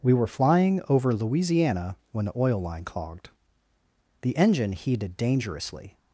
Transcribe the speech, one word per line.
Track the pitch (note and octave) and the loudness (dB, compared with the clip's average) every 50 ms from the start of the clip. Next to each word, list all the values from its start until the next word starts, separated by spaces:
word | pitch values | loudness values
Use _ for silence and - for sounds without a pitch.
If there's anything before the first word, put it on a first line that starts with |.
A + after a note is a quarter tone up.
| - | 4
We | B2+ B2+ | 4 4
were | B2 A#2 | 4 2
flying | G#2+ - - C3 C#3 E3 F3+ F#3 F#3+ F#3+ F#3 - - | -2 0 2 4 4 6 4 4 2 2 0 0 2
over | C#3 C3+ B2 B2+ A#2 | 2 2 4 2 0
Louisiana | G#2 A2+ A2 C3 E3 F#3 E3+ E3 E3 E3+ C#3+ G#2 F2+ F2 F2+ F#2+ _ _ _ | 0 0 -2 0 -2 0 0 2 2 2 2 0 -2 -4 -6 -8 _ _ _
when | - A2 G#2 | -6 -4 -4
the | G2+ - | -4 -2
oil | B2 B2+ C3 A#2 G2 | 0 0 0 0 0
line | F2+ E2+ E2 E2 F2 | -4 -6 -8 -8 -12
clogged. | - - F#2 D#2+ D#2+ E2 F2+ - - _ _ _ _ _ _ _ _ _ _ _ _ _ _ _ _ _ _ | -8 -8 -8 -8 -8 -12 -16 -18 -20 _ _ _ _ _ _ _ _ _ _ _ _ _ _ _ _ _ _
The | - B2+ - | -4 -2 2
engine | D3+ F3+ A3+ G3+ C#3 A2 G2 | 4 4 4 4 2 0 -2
heated | F#2+ - - C#3 B2+ A2 G#2 F#2 F2+ | -4 -4 -2 -2 -2 -2 -2 -8 -4
dangerously. | - A#2 A#2+ C3+ C3+ G#2+ G#2+ D#2+ C#2+ - - - - G1+ F#2+ _ _ _ _ | -4 -2 0 0 0 -2 -4 -8 -8 -10 -12 -12 -14 -16 -18 _ _ _ _